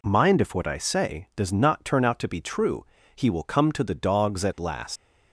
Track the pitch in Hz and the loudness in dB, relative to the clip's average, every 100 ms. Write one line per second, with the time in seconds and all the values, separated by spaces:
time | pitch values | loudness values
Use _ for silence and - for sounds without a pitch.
0 | 107 104 165 180 104 - - 71 - - | 2 4 6 4 2 -2 -4 -4 -4 -2
1 | - 80 92 - 95 98 143 - - 139 | -2 -6 -12 -6 -2 2 2 0 0 2
2 | 123 120 - 87 - - 214 - - _ | 2 0 -6 -6 -6 -2 -2 -2 -10 _
3 | _ - 123 82 - 139 151 151 101 80 | _ -2 0 0 0 2 2 0 -6 -2
4 | 95 101 104 95 98 - 82 65 57 - | 0 2 0 0 -4 -4 -8 -8 -10 -14
5 | _ _ _ | _ _ _